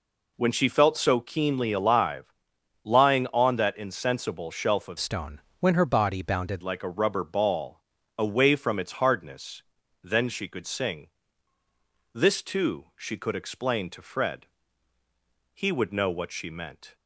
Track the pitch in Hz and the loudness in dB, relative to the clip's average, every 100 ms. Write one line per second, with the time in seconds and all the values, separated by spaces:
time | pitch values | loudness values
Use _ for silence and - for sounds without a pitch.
0 | _ _ _ - 120 - 131 - 151 156 | _ _ _ -2 -2 2 0 6 4 4
1 | - 123 - 160 147 131 117 98 101 117 | 2 2 0 -2 0 0 0 2 4 4
2 | 87 69 - _ _ _ _ _ 107 123 | 2 -4 -14 _ _ _ _ _ 2 6
3 | 139 135 127 120 127 120 104 104 101 - | 6 4 0 2 2 4 0 -2 -10 -4
4 | 127 123 - 87 82 - 113 101 - 85 | -2 -2 -4 -6 -8 -4 0 0 -2 -10
5 | - 98 76 73 _ _ 180 170 151 120 | -6 -6 -6 -14 _ _ 2 2 2 2
6 | 104 95 87 92 90 95 92 92 95 87 | 2 -2 -2 -2 -2 -6 -4 -4 -6 0
7 | 107 98 85 101 104 85 65 - _ _ | 0 0 -2 0 0 0 -6 -14 _ _
8 | _ - 107 107 139 143 120 104 92 - | _ -4 -2 4 4 4 0 -2 -4 0
9 | 131 110 78 67 - - _ _ _ _ | 0 0 -4 -16 -16 -16 _ _ _ _
10 | 92 110 123 - 95 110 - - 123 80 | -2 0 0 -6 -10 -10 -10 -6 -4 -6
11 | - _ _ _ _ _ _ _ _ _ | -14 _ _ _ _ _ _ _ _ _
12 | _ 113 170 - - 190 160 76 - _ | _ 2 2 2 -4 -2 -2 -4 -12 _
13 | - 110 113 101 - - 127 117 90 - | -10 -6 -4 -4 -8 -4 -2 -2 -4 -10
14 | - - 110 65 _ _ _ _ _ _ | -10 -4 -4 -4 _ _ _ _ _ _
15 | _ _ _ _ _ - 196 151 98 101 | _ _ _ _ _ -6 -2 0 0 0
16 | 98 87 85 - 87 85 80 65 - _ | 0 0 -6 -8 -10 -10 -12 -14 -20 _